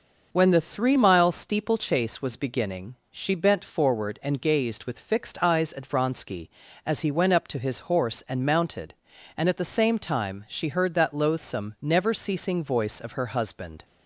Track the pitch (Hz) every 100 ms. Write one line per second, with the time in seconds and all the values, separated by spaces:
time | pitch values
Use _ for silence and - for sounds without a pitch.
0 | _ _ _ 180 185 170 - - 240 277
1 | 208 180 175 - - 208 - 226 - 143
2 | 113 - 131 - 135 123 101 92 95 127
3 | _ - - 185 196 202 - - 143 117
4 | 104 107 143 139 156 151 120 110 - -
5 | - 226 - - 175 165 160 - 131 135
6 | 131 123 - 90 80 _ - - - 151
7 | 151 143 185 175 - 131 131 120 - 175
8 | 120 - - 131 135 160 170 - 80 -
9 | _ - - - 170 175 175 - 220 226
10 | - 135 101 98 101 - 156 151 185 165
11 | 160 147 151 160 - 113 104 - 147 170
12 | 202 226 - 190 - 180 147 123 107 -
13 | 120 - 120 127 110 - 87 78 - _